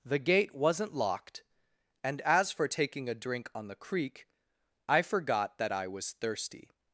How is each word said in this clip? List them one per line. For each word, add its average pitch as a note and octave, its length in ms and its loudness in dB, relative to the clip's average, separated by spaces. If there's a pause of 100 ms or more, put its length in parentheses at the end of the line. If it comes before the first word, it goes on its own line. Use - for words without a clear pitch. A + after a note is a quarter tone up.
The C3+ 160 0
gate F3+ 360 4
wasn't D#3+ 380 2
locked, G#2 500 -2 (600)
and C#3 180 -2
as F3 300 4
for D3+ 160 0
taking C3+ 420 -2
a A#2 60 -2
drink B2 400 -6
on G#2+ 140 -8
the G2+ 80 -10
creek, - 500 -6 (640)
I D#3 140 6
forgot C3 560 0
that G#2+ 140 0
I F#2+ 160 -2
was F#2+ 260 -8
thirsty. - 560 -6 (240)